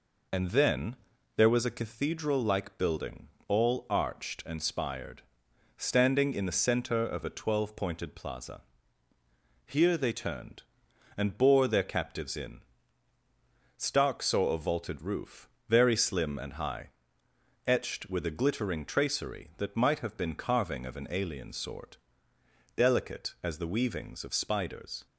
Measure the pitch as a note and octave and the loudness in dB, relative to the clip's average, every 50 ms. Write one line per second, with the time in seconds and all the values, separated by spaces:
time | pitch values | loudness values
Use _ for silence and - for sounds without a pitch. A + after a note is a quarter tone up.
0 | _ _ _ _ _ _ - F#2 F#2 F2+ G2 C3 D3 B2 D2+ B1+ D2 G#2+ C3 _ | _ _ _ _ _ _ -2 -2 0 2 4 4 4 4 2 0 -2 -6 -6 _
1 | - _ _ _ _ _ _ - A2 A2+ A#2 A#2+ A#2 B2 A2+ - A#2 A2 - - | -18 _ _ _ _ _ _ 6 6 8 8 4 2 0 -2 -4 -8 -8 -4 -4
2 | C#3+ D3+ E3 D#3+ D#3+ D3+ C#3+ C3+ A#2+ G#2+ G2 G2 G2+ - _ - F#2 F2 D#2+ D2+ | -2 -2 -2 -2 0 0 0 2 2 2 2 2 0 -6 _ 0 2 2 2 0
3 | C#2+ A#1+ - - - D2+ _ _ - - G2+ G#2+ A#2 A#2+ B2 B2+ - - G#2 F#2+ | -2 -6 -8 -12 -18 -20 _ _ -2 0 2 4 4 4 2 0 -2 0 0 0
4 | D#2 B1 - - - - - - - D#2 E2 D#2+ - - - - D#2 C#2+ C2+ C2 | 0 0 -4 -8 -10 -10 -10 -10 -8 -8 -6 -4 -4 -4 -2 -2 -2 -2 -4 -6
5 | B1+ B1+ B1+ - - _ _ _ _ _ _ _ _ _ _ - - - - B2+ | -8 -10 -14 -16 -20 _ _ _ _ _ _ _ _ _ _ -8 -8 0 2 4
6 | B2+ C3 C3+ C#3 C#3+ C#3+ - F2+ G2 F2+ - - - - A#2+ B2 A#2+ - A#2+ A2+ | 4 4 4 2 2 2 0 0 -2 0 0 0 2 2 2 0 0 0 0 0
7 | A2+ - - F2 D#2+ D2+ - - - A2 G#2+ G#2+ G#2+ G#2 - - G#2 F2+ E2+ - | 0 -2 -2 -4 -4 -6 -8 -2 -2 0 2 2 0 -2 -4 -4 -4 -2 -2 -4
8 | F2 D#2 - - - D2 C2 B1 - - G1+ - _ _ _ _ _ _ _ _ | -6 -10 -8 -10 -8 -8 -8 -8 -10 -12 -14 -14 _ _ _ _ _ _ _ _
9 | _ _ _ _ _ _ _ _ _ _ _ _ _ - - D3 E3 F3+ F3 D3+ | _ _ _ _ _ _ _ _ _ _ _ _ _ -4 2 4 4 4 4 2
10 | C#3 A#2+ A2+ - - F2 D2 B1 G#1+ A#1 - - - _ _ _ _ _ _ _ | 0 0 0 -2 -4 -4 -4 -4 -10 -14 -16 -18 -20 _ _ _ _ _ _ _
11 | _ - - - G#2 G2+ F#2 - C3 C3+ C#3 C3+ C3 A#2+ G#2+ G2+ F#2 - - F#2 | _ -14 -4 -2 -2 -2 2 4 6 6 8 6 6 4 2 0 0 0 -2 -2
12 | D#2+ - - - D2+ C#2 - D#2 C2+ A1+ A#1 A#1+ - _ _ _ _ _ _ _ | -2 -2 -6 -8 -6 -6 -6 -8 -8 -8 -12 -16 -20 _ _ _ _ _ _ _
13 | _ _ _ _ _ _ _ _ _ _ _ _ _ _ _ _ - - - C#3 | _ _ _ _ _ _ _ _ _ _ _ _ _ _ _ _ -8 0 2 4
14 | C#3 C#3+ B2 - - - - G2+ F#2 C#2 D#2+ E2 D2+ F2 E2+ E2+ - - D#2+ C2+ | 4 4 0 -2 -2 2 2 4 4 2 2 0 0 0 0 0 -2 -4 -8 -6
15 | D2+ F#2+ G#2 D#2 - - - - - _ _ _ _ - A2+ A#2 B2 B2 A#2 A2 | -4 -4 -4 -4 -6 -8 -16 -20 -20 _ _ _ _ 4 6 6 6 6 4 2
16 | - - G2 F2+ D#2+ D2+ C#2+ B1+ C2+ C#2+ D2+ E2 D#2+ C#2 A#1+ A1 A1 - _ _ | 0 0 0 0 0 0 -2 -6 -8 -10 -6 -4 -4 -4 -4 -6 -12 -14 _ _
17 | _ _ _ _ _ _ _ _ _ _ _ _ _ - B2+ B2 - - - - | _ _ _ _ _ _ _ _ _ _ _ _ _ 2 2 2 0 -4 -8 -10
18 | - - F#2 F2+ D#2 E2+ D#2 D#2 B2 C#3+ C#3 - A2 F#2+ F2 D#2 D2 - - C#3 | -6 -4 -4 -2 -2 -2 -2 2 0 0 0 0 -2 -2 -2 -4 -4 -2 0 0
19 | D3 C#3+ - - - C2 A1 G1+ - - - - G2+ G2 - A2+ A#2+ C#3 D3+ - | 0 0 -2 -4 -6 -6 -8 -12 -14 -18 -6 -6 -6 -2 0 2 2 2 2 0
20 | - G#2+ - - F2+ E2 D#2 - - - B2 B2 G2+ E2 D#2 B1+ B1 B1+ B1+ C#2 | -4 -8 -4 -2 -4 -2 -2 -4 -2 0 2 2 0 -2 -4 -6 -6 -8 -8 -8
21 | C#2 - E2+ F#2+ G2 E2+ D2+ C2+ A#1 G#1+ A1 - - - A1 G1+ - _ - _ | -6 -4 -2 -2 -2 -2 -4 -8 -10 -10 -10 -10 -8 -8 -8 -10 -12 _ -20 _
22 | _ _ _ _ _ _ _ _ _ _ _ _ _ _ _ - A#2+ B2+ B2+ A2 | _ _ _ _ _ _ _ _ _ _ _ _ _ _ _ 4 4 4 4 2
23 | - - - - - - - _ - F2 D#2 D2+ E2+ E2 F#2 A#2 B2+ A#2+ E2+ D#2 | 0 -2 -12 -10 -10 -12 -12 _ -6 -6 -4 -2 -4 -2 0 0 -2 -2 -2 -6
24 | A1 G#1 - - - D2 - - - - G#2 G#2 F#2 - B1 - - - - - | -8 -8 -12 -12 -10 -6 -4 -6 -2 -2 -2 -2 -2 -4 -8 -12 -12 -14 -14 -14
25 | - _ _ | -14 _ _